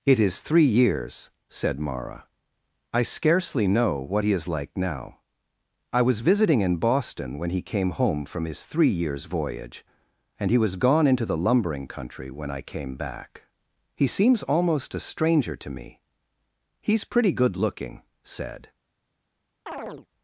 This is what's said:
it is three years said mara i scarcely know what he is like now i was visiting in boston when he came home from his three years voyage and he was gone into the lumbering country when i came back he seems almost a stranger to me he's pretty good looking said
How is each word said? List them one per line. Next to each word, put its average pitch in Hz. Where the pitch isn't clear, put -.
it 135
is 101
three 160
years 101
said 71
mara 62
i 120
scarcely 151
know 98
what 92
he 104
is 90
like 73
now 71
i 123
was 117
visiting 165
in 90
boston 80
when 85
he 90
came 95
home 82
from 82
his 80
three 151
years 78
voyage 65
and 98
he 120
was 98
gone 143
into 123
the 85
lumbering 87
country 67
when 71
i 69
came 67
back 64
he 135
seems 233
almost 160
a 85
stranger 156
to -
me 58
he's 214
pretty 226
good 110
looking 69
said 57